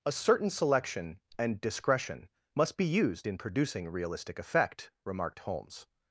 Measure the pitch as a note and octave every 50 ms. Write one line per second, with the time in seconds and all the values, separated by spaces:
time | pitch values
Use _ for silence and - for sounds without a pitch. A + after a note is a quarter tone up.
0 | _ D3 C#3+ - - - A#3+ - G#3 G3 - - E3+ C#3+ C#3 C3 C3 - - G2+
1 | E2+ E2 E2 - _ _ - - A#2 A#2 A2 G2+ - A2+ - - - - C3 B2+
2 | - - E2+ B1+ - - _ _ _ _ _ C#3+ D#3 - - - F#3+ E3 D#3 G#3+
3 | G3 A#2 E2+ - - G#2+ F#2+ F2+ - A2 F2+ B2+ D3 C3 - G2+ F2 E2 E2+ F2+
4 | F2 E2+ E2+ - - - - - - - - E3 B2+ - - - - - _ _
5 | _ G2 F#2+ F#2 F2 E2 - - - G2+ F#2 C#2 G1+ - - - - _ _ _
6 | _ _